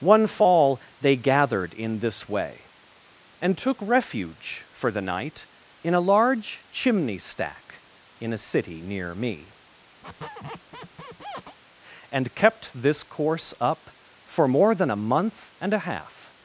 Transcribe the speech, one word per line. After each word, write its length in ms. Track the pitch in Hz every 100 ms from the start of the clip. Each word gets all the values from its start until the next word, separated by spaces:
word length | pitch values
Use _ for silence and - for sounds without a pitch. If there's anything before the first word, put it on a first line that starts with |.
One 240 | 156 220
fall 560 | 214 - 196 175 139 127 - -
they 160 | 139
gathered 600 | 135 127 139 139 104 87
in 240 | - 113 110
this 280 | 113 - -
way 420 | 101 80 62 - - _ - - - _ -
and 160 | 175
took 220 | 185 262 262
refuge 880 | 202 247 - 117 85 82 - - -
for 180 | - 127
the 120 | 101
night 440 | 95 90 135 - - - - -
in 100 | 170
a 80 | 180
large 640 | 180 202 240 254 208 - -
chimney 480 | - 262 214 135 95
stack 640 | - - 78 - - - _ - _ -
in 140 | 113
a 40 | 110
city 440 | - 160 107 82
near 320 | 87 98 87
me, 420 | 87 120 80 78 - - - _ - - - 453 415 - 453 _ 494 - - 523 - 807 679 - - _ _ - - -
and 240 | 135 123
kept 360 | - 214 - -
this 300 | 127 131 151
course 480 | - - 151 160 - -
up 300 | 123 160 - - - -
for 240 | - - 139
more 260 | 135 208
than 160 | 196 160
a 60 | 104
month 560 | 107 139 214 - - -
and 120 | 190
a 120 | 208
half. 480 | 175 95 76 - - -